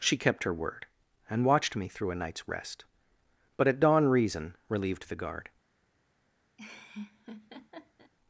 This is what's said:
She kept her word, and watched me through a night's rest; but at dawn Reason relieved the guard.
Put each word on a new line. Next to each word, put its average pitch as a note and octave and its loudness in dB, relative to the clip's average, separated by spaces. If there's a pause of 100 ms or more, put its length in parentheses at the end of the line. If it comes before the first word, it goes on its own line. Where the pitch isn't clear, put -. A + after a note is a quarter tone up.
She - 2
kept - 2
her F#2 0
word, D#2+ -6 (420)
and A#2+ 0
watched C#3+ 2
me G2 -4
through F#2+ -6
a F2 -4
night's E2+ -8
rest; - -10 (680)
but C3+ 4
at C3+ 2
dawn D#3 6
Reason F#2+ 2 (120)
relieved F#2+ -2
the E2+ -8
guard. E2 -10 (2750)